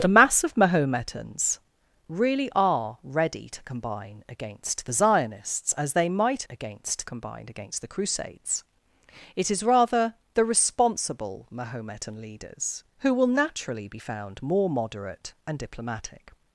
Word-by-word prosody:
The 180 - +4
mass 230 - +9
of 340 -4 -2
Mahometans 150 - +2 0.5
really 255 +9 0
are 150 - +2
ready 160 +4 -2
to - - -12
combine 110 -4 -10
against 110 -2 -6
the 125 - -5
Zionists 120 - +2
as 145 0 -3
they 170 -1 +3
might 225 +8 +1
against 110 -4 -6
combined - - -12
against - - -8
the - - -12
Crusades. 195 0 -3 0.7
It 185 +2 0
is 205 0 0
rather 235 -1 +4 0.2
the 225 - +6
responsible 225 - +2
Mahometan 115 -2 -10
leaders 110 -1 -7 0.2
who 275 -2 +3
will 255 0 +4
naturally 245 - -1
be 110 - -15
found 100 -3 -10
more 185 +7 +1
moderate 110 -7 -6
and 155 -1 -5
diplomatic. 115 -2 -10
145 Hz, 130 wpm, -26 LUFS, -, 0.7 s, mass